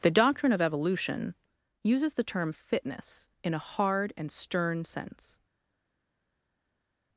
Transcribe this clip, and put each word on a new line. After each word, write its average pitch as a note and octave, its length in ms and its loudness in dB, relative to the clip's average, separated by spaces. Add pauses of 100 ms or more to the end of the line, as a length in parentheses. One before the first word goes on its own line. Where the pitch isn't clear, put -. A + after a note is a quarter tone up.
The E3+ 100 4
doctrine B3 400 4
of F#3 100 4
evolution D#3+ 720 0 (480)
uses C4+ 320 2
the A#3+ 80 -2
term E3 300 -2
fitness - 760 -6 (160)
in E3+ 100 -2
a D#3 60 -2
hard G3 580 -2
and D3+ 140 -6
stern E3+ 520 -2
sense. - 580 -12 (1800)